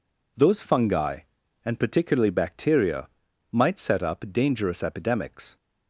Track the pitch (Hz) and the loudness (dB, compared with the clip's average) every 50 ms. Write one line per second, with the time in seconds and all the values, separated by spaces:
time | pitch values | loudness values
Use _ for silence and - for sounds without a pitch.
0 | _ _ _ _ _ _ _ - 135 175 214 - - - 165 127 117 104 95 80 | _ _ _ _ _ _ _ 4 4 4 4 2 0 0 2 2 2 2 2 0
1 | 76 71 71 80 - _ _ _ _ _ _ _ _ 117 117 - 127 110 - 165 | 0 -2 -6 -8 -14 _ _ _ _ _ _ _ _ -6 -2 -2 -4 0 0 -2
2 | 170 - 147 127 113 104 90 92 85 85 _ - - 151 156 139 104 85 76 67 | 0 0 2 2 2 2 2 0 -2 -2 _ -4 0 2 2 2 2 2 -2 -4
3 | 69 _ _ _ _ _ _ _ _ _ - 117 127 160 196 - - - 104 90 | -8 _ _ _ _ _ _ _ _ _ 0 2 2 2 0 -4 -2 -2 0 0
4 | 90 80 82 _ - - 90 117 131 147 135 107 104 90 85 - - 82 - - | 0 -4 -4 _ -10 -4 -2 0 0 0 0 0 -2 -2 -2 -2 -6 -6 -6 -6
5 | 82 117 120 107 76 - _ - - - - _ _ _ _ _ _ | -4 -2 -2 -2 -4 -8 _ -16 -18 -18 -18 _ _ _ _ _ _